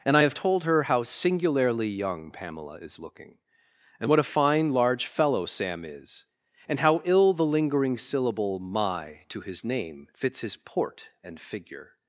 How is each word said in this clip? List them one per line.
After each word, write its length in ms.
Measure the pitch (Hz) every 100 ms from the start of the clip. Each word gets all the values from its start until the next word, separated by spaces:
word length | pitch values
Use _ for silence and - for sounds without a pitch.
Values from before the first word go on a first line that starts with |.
And 140 | - 147
I 60 |
have 140 | 147
told 320 | - 190 185
her 180 | 160 160
how 200 | 143 127
singularly 840 | 120 - 180 180 170 139 127 117 110
young 420 | 98 98 85 80
Pamela 480 | - 90 80 73 78
is 200 | 80 -
looking, 400 | 80 - 76 _ _ _ _ _ _ _
and 120 | 117
what 100 | 151
a 40 |
fine 500 | 143 156 143 151 156
large 340 | 127 123 127 -
fellow 380 | - 151 113
Sam 400 | 85 - 95 85
is, 400 | 82 71 67 - _ _ _ _ -
and 120 | 139
how 220 | 156 160
ill 280 | 175 185 190
the 120 | 165
lingering 520 | 156 156 151 143 135 120
syllable 640 | - 139 127 107 101 95
"my" 640 | 92 107 101 90 78 78 _
to 120 | 107
his 220 | 98 87
name 460 | 113 127 82 71 71
fits 280 | _ 131 -
his 160 | 110 -
port 520 | - - 117 - - _
and 160 | 87 82
figure. 580 | - 107 85 71 73 _